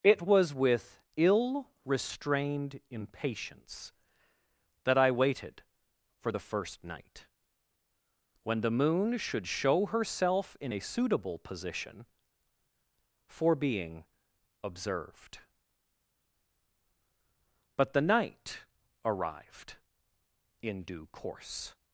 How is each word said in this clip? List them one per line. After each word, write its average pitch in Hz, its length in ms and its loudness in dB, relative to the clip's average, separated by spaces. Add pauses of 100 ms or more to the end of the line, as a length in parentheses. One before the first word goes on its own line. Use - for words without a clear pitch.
"It 202 200 6
was 185 280 4
with 131 460 2 (180)
ill 240 540 2 (160)
restrained 143 1040 -2
impatience - 1040 -8 (880)
that 131 140 4
I 131 140 6
waited 127 500 0 (560)
for - 140 -4
the 104 100 -2
first - 460 -6
night - 420 -14 (1160)
when 113 180 0
the 113 100 2
moon 170 460 2
should 110 280 -4
show 160 420 2
herself 190 760 -2
in 131 120 -4
a 104 120 -4
suitable 139 580 -2
position 90 680 -10 (1160)
for 160 300 2
being 95 500 -4 (600)
observed; 90 760 -8 (2500)
but 135 160 2
the 143 100 4
night - 600 0 (400)
arrived 90 720 -4 (840)
in 101 220 -4
due 85 240 -12
course. - 680 -12 (180)